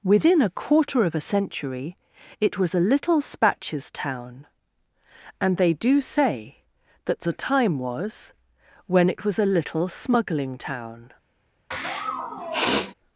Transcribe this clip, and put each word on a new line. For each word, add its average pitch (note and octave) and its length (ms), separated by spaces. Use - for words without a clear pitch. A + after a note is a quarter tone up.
Within B3 380
a G#3 80
quarter C#4+ 540
of E3+ 100
a D#3 80
century, D3+ 720
it - 180
was F#3+ 160
a F#3 60
little C#4+ 420
spatches - 720
town, B2+ 540
and F#3+ 180
they F3 160
do C4 280
say, D#3 560
that - 140
the E3+ 140
time A#3+ 440
was, B2+ 560
when F3+ 240
it - 120
was G3+ 140
a G#3+ 80
little F3+ 420
smuggling D3+ 720
town. A#2 560